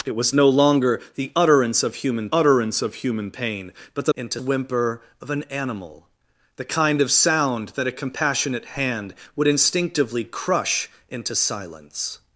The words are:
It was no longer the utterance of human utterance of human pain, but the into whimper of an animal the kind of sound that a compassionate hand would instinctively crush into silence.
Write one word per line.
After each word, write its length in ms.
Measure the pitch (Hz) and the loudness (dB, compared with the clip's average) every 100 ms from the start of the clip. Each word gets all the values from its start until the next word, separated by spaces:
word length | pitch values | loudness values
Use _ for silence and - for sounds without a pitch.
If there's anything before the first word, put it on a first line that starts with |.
It 100 | - | -6
was 180 | 113 120 | -4 0
no 160 | 139 139 | 4 6
longer 520 | 135 147 143 127 113 - | 6 6 4 2 0 -6
the 160 | - 135 | -8 -4
utterance 480 | 170 170 143 120 107 | 2 4 6 4 0
of 120 | 123 | -2
human 340 | - 135 117 104 | -2 -4 -2 0
utterance 500 | 165 151 131 110 104 | 2 4 4 2 -2
of 120 | 113 | -4
human 360 | - 127 113 101 | -4 -4 -4 -6
pain, 420 | - 120 104 92 - - | -6 -6 -6 -10 -16 -10
but 140 | - | -4
the 80 | 139 | -2
into 260 | 143 117 - | -2 -4 -6
whimper 640 | 131 135 131 123 120 117 - _ | -2 -2 0 0 0 -4 -14 _
of 80 | 127 | -6
an 140 | 143 | -6
animal 640 | - 139 131 104 85 76 _ _ _ _ _ - | -6 -6 -6 -6 -10 -16 _ _ _ _ _ -12
the 80 | |
kind 360 | 127 165 151 147 | -6 2 2 4
of 100 | 127 | 4
sound 580 | - 165 160 143 120 104 | 4 4 4 2 0 -4
that 180 | - 127 | -4 -4
a 40 | |
compassionate 760 | 127 135 - 151 135 143 120 | -4 -8 -2 0 0 -2 -4
hand 480 | - - 131 113 101 - - | -6 -4 -2 -2 -6 -12 -12
would 120 | - 147 | 0 2
instinctively 760 | 143 - 180 175 160 120 120 | 4 2 2 -2 0 0 -2
crush 680 | 110 - - 170 104 - - _ _ | -6 -6 0 0 0 -4 -6 _ _
into 260 | 123 110 | -10 -4
silence. 840 | - - 107 90 78 76 - - - _ | -2 -2 -4 -8 -14 -14 -10 -10 -10 _